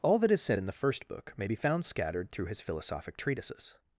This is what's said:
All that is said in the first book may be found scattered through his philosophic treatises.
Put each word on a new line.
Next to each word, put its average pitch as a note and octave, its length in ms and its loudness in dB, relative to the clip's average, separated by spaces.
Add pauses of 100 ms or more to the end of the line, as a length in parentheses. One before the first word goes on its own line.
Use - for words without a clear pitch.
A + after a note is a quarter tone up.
All F#3+ 160 6
that G#3+ 120 6
is G#3 100 6
said G2+ 180 2
in F#2+ 100 -2
the F#2+ 60 -4
first - 360 0
book - 280 -12
may G2 120 -2
be G#2+ 100 2
found D#3+ 300 0
scattered E2+ 460 -2
through F2+ 160 -4
his G2+ 120 -6
philosophic - 560 -6
treatises. - 640 -6 (220)